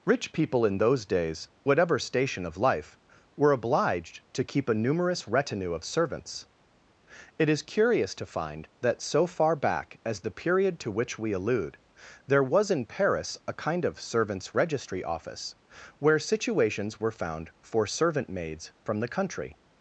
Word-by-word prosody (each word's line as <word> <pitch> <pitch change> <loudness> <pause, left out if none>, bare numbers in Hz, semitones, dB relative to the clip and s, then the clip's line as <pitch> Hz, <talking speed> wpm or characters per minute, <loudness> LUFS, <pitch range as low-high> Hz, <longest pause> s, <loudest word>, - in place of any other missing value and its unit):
Rich 225 +5 +2
people 130 -8 +2
in 95 -1 +1
those 130 -7 +4
days, 80 -3 -2 0.2
whatever 165 +5 +5
station 125 -8 -1
of 80 - -10
life, - - +1 0.4
were 145 0 +6
obliged 115 -8 0
to - - -1
keep 140 -2 -1
a - - +4
numerous 175 +10 0
retinue 100 -11 0
of 80 - -8
servants. - - -3 0.9
It 155 -1 +4
is 150 -1 +3
curious 220 +9 +2
to - - -8
find 80 0 -7
that - - +1
so 175 - +3
far 160 -1 +3
back 145 - -2
as 110 -4 -4
the - - -5
period 185 0 +1
to 115 - -5
which 115 +3 -3
we 110 -1 -2
allude, 100 +7 -1 0.5
there 140 0 +5
was 200 +10 +3
in 130 -11 +1
Paris - - 0
a - - -4
kind 170 +4 -2
of - - -2
servants' 105 -5 -2
registry - - -1
office, - - -7 0.4
where 155 +2 +6
situations 115 - 0
were 110 +1 -1
found 80 -6 -7
for 110 -2 0
servant 145 - +1
maids 80 -3 -8
from 110 -2 -2
the 120 - -2
country. 195 +5 -4
125 Hz, 165 wpm, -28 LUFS, 100-160 Hz, 0.9 s, were